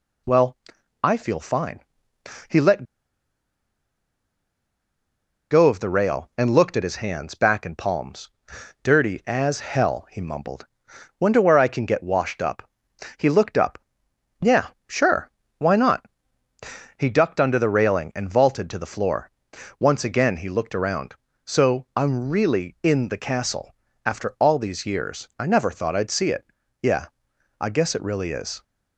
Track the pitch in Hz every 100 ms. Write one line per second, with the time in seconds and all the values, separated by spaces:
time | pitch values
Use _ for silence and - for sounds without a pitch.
0 | _ _ - 127 127 _ - _ _ _
1 | 151 226 - 87 - 127 123 - _ _
2 | _ _ - - - 165 151 202 127 _
3 | _ _ _ _ _ _ _ _ _ _
4 | _ _ _ _ _ _ _ _ _ _
5 | _ _ _ _ _ 156 165 95 104 95
6 | 98 67 - - 123 123 175 113 90 -
7 | 107 80 71 - 110 107 90 82 98 85
8 | 65 - - _ _ - - _ - 151
9 | 117 95 - 123 139 143 - 139 101 62
10 | _ - 85 73 65 67 - _ _ -
11 | - _ 196 226 185 151 131 - 110 110
12 | 90 92 85 - 80 - _ _ _ _
13 | - - 151 165 208 127 - - _ _
14 | _ _ _ _ 202 247 - _ _ -
15 | 359 - - _ _ _ 156 202 247 -
16 | _ _ _ _ _ _ - - - _
17 | 139 131 165 - 135 123 113 104 107 95
18 | 78 - 98 104 135 127 85 92 82 -
19 | 98 64 - _ _ - - _ 139 143
20 | 120 123 127 85 92 95 113 98 92 87
21 | 67 - _ _ - - 135 127 - -
22 | 143 127 131 180 208 104 90 _ 165 143
23 | 120 101 - 127 120 - - _ _ _
24 | - 110 - _ 139 151 107 90 104 98
25 | 52 - - - 135 220 101 - 82 92
26 | 107 - 190 85 _ _ _ _ 127 80
27 | - _ _ _ _ _ 110 107 165 -
28 | 101 101 87 67 - - _ _ _